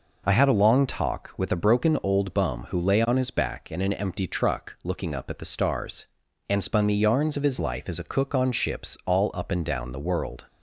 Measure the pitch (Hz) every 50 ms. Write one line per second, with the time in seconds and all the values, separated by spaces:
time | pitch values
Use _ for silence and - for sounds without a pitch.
0 | _ _ _ _ - 98 95 113 139 139 120 98 101 110 120 139 139 - - -
1 | 78 62 55 - _ - - - 92 90 95 87 87 104 117 123 - 160 156 -
2 | - 98 98 98 98 92 - 101 95 76 62 58 - - - 87 87 92 98 110
3 | 113 120 123 131 127 - _ - 69 58 - - _ - 80 85 95 95 98 -
4 | 101 95 - - 95 - - - 123 104 69 - _ - - _ - 117 113 -
5 | 95 82 73 67 - - - - - - - - 101 85 71 60 52 55 - -
6 | - _ _ _ _ _ _ _ _ - 101 101 95 - - 107 104 104 104 104
7 | 104 107 113 135 151 156 147 143 139 143 123 - - 65 123 - - - 85 87
8 | - - - 135 135 - - 131 127 131 117 - - - 65 - - - - -
9 | _ - 90 95 101 - - 92 90 - 87 90 80 78 71 62 60 62 64 69
10 | 73 85 90 80 71 60 60 - - _ _ _